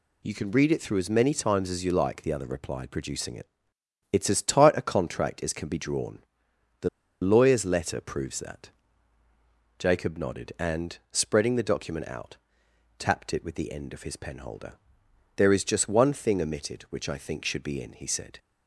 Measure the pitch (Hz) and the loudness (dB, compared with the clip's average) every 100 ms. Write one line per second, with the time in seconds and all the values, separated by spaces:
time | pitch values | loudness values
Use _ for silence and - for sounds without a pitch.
0 | _ _ 110 104 104 120 151 160 - 98 | _ _ -10 -6 0 4 4 2 0 -2
1 | 95 110 131 156 110 98 92 90 90 87 | 2 4 4 2 0 0 0 -2 2 2
2 | 67 - - 73 64 65 - 65 64 80 | 2 -2 -6 -4 -6 -8 -8 -8 -6 -8
3 | 73 69 - 58 - _ _ _ _ _ | -6 -8 -8 -12 -16 _ _ _ _ _
4 | _ 101 - 98 - - 151 - - 107 | _ 0 2 0 2 8 8 6 -2 -2
5 | 85 - 71 - - - 80 80 73 69 | -2 -2 -4 -4 -8 -6 -4 -4 -2 -4
6 | 57 52 _ _ _ _ _ _ 90 _ | -4 -12 _ _ _ _ _ _ -6 _
7 | _ _ 92 110 131 123 95 87 82 60 | _ _ 4 6 8 4 2 -2 -2 -8
8 | - 71 67 - - - - _ _ _ | -8 -6 -6 -8 -12 -16 -20 _ _ _
9 | _ _ _ _ _ _ _ _ 90 90 | _ _ _ _ _ _ _ _ 0 2
10 | 90 80 69 60 60 - 85 80 85 - | -2 -4 -8 -8 -14 -6 -4 -2 -6 -10
11 | _ - - 107 113 123 107 90 - 80 | _ -6 2 2 2 0 0 -2 -2 -8
12 | - 64 - - _ _ _ _ _ _ | -8 -12 -14 -20 _ _ _ _ _ _
13 | - - - 78 85 80 78 73 69 - | 0 0 -2 -6 -4 -6 -6 -6 -10 -10
14 | 76 - 76 64 60 50 - - _ _ | -10 -10 -12 -12 -12 -12 -14 -18 _ _
15 | _ _ _ - 98 98 - 104 - 104 | _ _ _ 4 6 6 2 -2 2 4
16 | 139 139 117 98 78 76 - - - 67 | 4 4 0 2 0 -4 -8 -12 -10 -8
17 | - 71 - 78 - 69 73 67 58 - | -6 -6 -6 -6 -6 -6 -4 -6 -8 -12
18 | 69 - - - _ _ | -6 -6 -8 -20 _ _